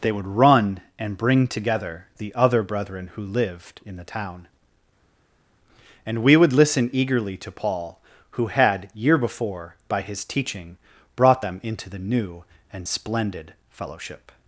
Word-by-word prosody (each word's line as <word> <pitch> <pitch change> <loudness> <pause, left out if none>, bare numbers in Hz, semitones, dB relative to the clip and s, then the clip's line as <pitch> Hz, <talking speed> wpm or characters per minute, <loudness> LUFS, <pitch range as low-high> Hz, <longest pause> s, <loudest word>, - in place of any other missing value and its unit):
They 110 - +1
would 100 -2 -7
run 105 -3 +5 0.2
and 105 -3 -6
bring 130 +4 +3
together 110 -6 -4
the 105 -2 -10
other 120 -2 +4
Brethren 95 -2 -7
who 105 - -10
lived 95 -5 -5
in 100 -3 -13
the 90 - -14
town, 90 -3 -10 1.6
and 110 0 -4
we 140 +4 +9
would 165 -4 +6
listen 145 -3 +4
eagerly 125 -7 -1
to - - -12
Paul 85 -1 -6 0.3
who 120 - -3
had, 100 0 +2
year 140 +10 +4
before, 100 - -5
by 100 - -1
his 100 +1 -8
teaching 100 -11 -6 0.4
brought 130 0 +6
them 95 -4 -7
into 110 -3 -8
the 100 +1 -12
new 95 -4 -4 0.3
and 90 -3 -11
splendid 110 +2 -4 0.2
Fellowship. - - -12
105 Hz, 150 wpm, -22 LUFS, 95-120 Hz, 1.6 s, we